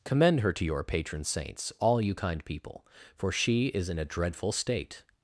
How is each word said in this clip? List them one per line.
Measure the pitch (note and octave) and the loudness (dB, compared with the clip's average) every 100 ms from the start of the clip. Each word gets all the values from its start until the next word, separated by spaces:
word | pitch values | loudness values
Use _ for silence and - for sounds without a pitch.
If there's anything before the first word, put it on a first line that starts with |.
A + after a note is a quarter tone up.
Commend | - C3+ E3+ D#3+ | 2 4 6 6
her | G#2 | 2
to | E2+ | 0
your | E2 C#2+ | 0 -2
patron | - E2 D#2 D#2 | 0 -2 -2 -6
saints, | D2 - - - - - | -4 -4 -6 -8 -12 0
all | A2+ A#2+ | 2 4
you | G2+ | 2
kind | F#2+ F#2 E2 | 0 -2 -2
people, | - D2 - - _ - - - | -6 -8 -8 -16 _ -20 -20 -4
for | F#2+ | -2
she | - - A#2 C3 | 0 2 2 2
is | G2 F2 | 0 -2
in | E2 | -2
a | D#2 | -4
dreadful | - F2 E2 F#2+ | -2 -2 0 -2
state! | - - A#2 C#2 - _ _ | -2 -2 -4 -4 -16 _ _